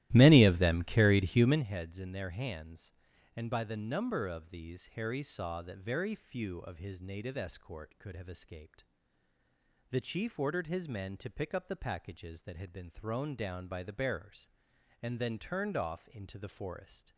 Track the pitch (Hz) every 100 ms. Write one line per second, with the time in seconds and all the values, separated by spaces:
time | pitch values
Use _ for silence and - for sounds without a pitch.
0 | _ 113 143 151 101 85 87 82 87 113
1 | 104 101 90 120 120 156 107 98 82 90
2 | 92 95 95 90 131 82 80 - - _
3 | _ _ _ - 117 117 107 110 107 156
4 | 247 123 95 82 80 85 82 87 - -
5 | 110 131 143 - 87 85 85 95 98 135
6 | 196 214 _ 123 104 101 - 82 98 92
7 | 92 98 117 135 90 - - 80 78 _
8 | 101 87 90 87 - 82 76 - _ _
9 | _ _ _ _ _ _ _ _ _ 127
10 | - 170 226 - 139 175 156 185 165 110
11 | 95 98 120 - 156 185 - 190 131 87
12 | - 85 85 82 - 85 95 92 87 -
13 | 107 117 151 120 101 92 92 90 92 104
14 | 131 90 - - - _ _ _ _ _
15 | 120 120 120 110 - 185 208 160 82 85
16 | - 107 98 98 98 - 98 85 - -
17 | -